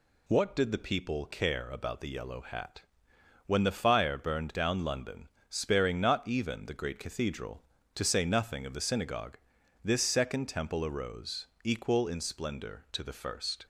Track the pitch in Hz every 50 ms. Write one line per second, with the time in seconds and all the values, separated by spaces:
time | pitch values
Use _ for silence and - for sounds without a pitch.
0 | _ _ _ _ _ _ 110 139 202 - - - 135 113 107 - - - 98 90
1 | - - 78 73 71 - - - 101 85 71 62 62 62 65 62 62 62 58 -
2 | - 71 67 64 62 64 62 62 - - - 60 - - _ - - _ _ _
3 | _ _ _ _ _ - _ - _ - 98 98 98 98 92 - - 117 120 117
4 | 90 73 69 69 - 80 78 80 80 73 - 90 82 85 92 95 85 76 67 65
5 | 62 53 50 50 - - _ _ _ _ - - - - 101 98 95 92 87 87
6 | 92 113 - - - - 120 127 110 80 62 52 52 - 76 - 78 71 67 -
7 | - - - - 123 101 82 - 64 50 55 - _ _ _ _ _ _ _ -
8 | 101 - - 101 87 85 101 117 117 - - 69 67 67 65 71 - - 127 117
9 | 87 73 65 57 55 62 - _ _ _ _ _ _ _ _ _ - 98 120 120
10 | - - - 127 123 123 - 131 135 - - - 80 78 87 82 80 78 71 69
11 | 64 60 55 - - - - - - _ _ _ - 113 117 107 - - 120 120
12 | 120 85 85 85 - - - - 80 76 71 65 - 53 52 - - _ - -
13 | - - - - - 67 53 - - - - - -